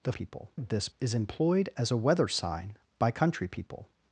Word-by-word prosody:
The - - 0
people - - -10
of 120 - -8
this 105 -2 -1
is 120 -2 0
employed 165 - +2
as 120 -3 0
a 125 - +3
weather 155 +7 +4
sign 90 +3 -3 0.3
by 115 0 +5
country 160 - +1
people. - - -12
120 Hz, 190 wpm, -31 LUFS, 105-160 Hz, 0.3 s, by